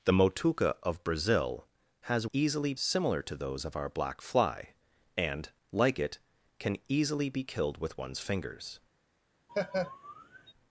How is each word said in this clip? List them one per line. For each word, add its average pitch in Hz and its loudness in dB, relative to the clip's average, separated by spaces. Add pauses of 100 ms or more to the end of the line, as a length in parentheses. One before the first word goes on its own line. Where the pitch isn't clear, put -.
The 92 6
motuca 95 4
of 85 -4
Brazil 80 0 (340)
has 117 -2
easily 143 0
similar 123 0
to - -6
those 67 -4
of 78 -6
our 71 -2
black 69 -2
fly, - 0 (420)
and, 78 -2 (220)
like 117 2
it, 73 -2 (400)
can 101 0 (100)
easily 143 0
be 131 -4
killed 73 -2
with 78 -4
one's 65 -8
fingers. 78 -6 (1900)